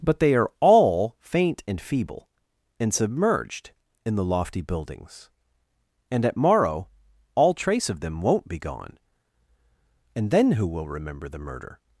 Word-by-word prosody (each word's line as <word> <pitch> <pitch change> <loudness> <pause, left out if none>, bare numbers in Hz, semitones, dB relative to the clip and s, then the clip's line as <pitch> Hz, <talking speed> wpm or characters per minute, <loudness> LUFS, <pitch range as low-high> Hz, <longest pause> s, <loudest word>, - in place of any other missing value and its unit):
But 155 -1 0
they 150 -3 +5
are 120 -3 +2
all 200 - +6
faint 170 -2 -1
and 100 -3 -5
feeble - - -6 0.5
and 110 -3 -1
submerged 150 - -1 0.3
in 110 -2 -2
the 95 -2 -2
lofty 90 0 -3
buildings, 80 -4 -11 0.8
and 120 -1 -1
at 120 - -1
morrow - - +2 0.5
all 180 - +5
trace 200 +7 -1
of - - -6
them 80 -1 -8
won't - - +1
be - - -8
gone. - - -12 1.2
And 105 -1 -3
then 245 +6 +5
who 105 - -1
will 80 -2 -8
remember 75 -1 -11
the - - -14
murder? 70 -3 -14
110 Hz, 150 wpm, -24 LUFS, -, 1.2 s, all